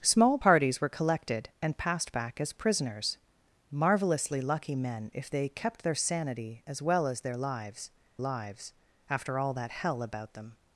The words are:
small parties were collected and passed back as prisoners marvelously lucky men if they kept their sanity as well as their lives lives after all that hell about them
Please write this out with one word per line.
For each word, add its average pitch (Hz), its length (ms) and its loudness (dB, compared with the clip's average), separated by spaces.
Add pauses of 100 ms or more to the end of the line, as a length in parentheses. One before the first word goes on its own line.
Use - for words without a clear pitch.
small 254 360 6
parties 151 420 6
were 147 80 0
collected 156 600 -2 (120)
and 156 160 0
passed - 360 -4
back 120 260 -6
as 151 140 -4
prisoners 131 640 -2 (540)
marvelously 160 720 2
lucky 143 340 -2
men 120 380 -4
if 131 160 -8
they 143 180 -2
kept - 360 -6
their 165 100 0
sanity 120 720 -4
as 139 160 -10
well 170 240 2
as 131 160 -2
their 123 160 -6
lives 123 540 -6 (280)
lives 120 560 -6 (360)
after 135 300 -2
all 135 140 0
that 120 180 -6
hell 135 300 -2
about 110 320 -8
them 110 220 -14 (200)